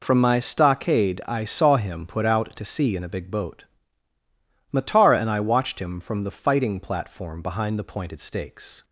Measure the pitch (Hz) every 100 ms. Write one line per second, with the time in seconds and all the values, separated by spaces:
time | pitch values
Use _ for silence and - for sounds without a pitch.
0 | - 127 123 123 - - 147 135 - 139
1 | 98 90 - 117 110 - 151 135 101 85
2 | 82 110 110 113 113 - 104 - 139 92
3 | 87 95 90 107 85 - _ _ _ _
4 | _ _ _ _ _ _ _ 135 - 208
5 | 196 113 110 107 107 120 - - 90 87
6 | - 104 98 - - 139 120 95 - 90
7 | - - 87 80 87 90 107 107 98 104
8 | 92 95 - 101 73 - - - _